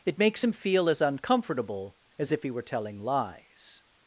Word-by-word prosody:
It 180 - -3
makes 215 +3 +5
him 240 -2 +3
feel 190 -4 0
as 155 -1 +4
uncomfortable 140 - -2 0.2
as 145 0 +5
if 150 - -1
he 140 - -5
were 120 -1 -7
telling 105 -3 -7
lies. 115 -7 -2
145 Hz, 175 wpm, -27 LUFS, 115-190 Hz, 0.2 s, makes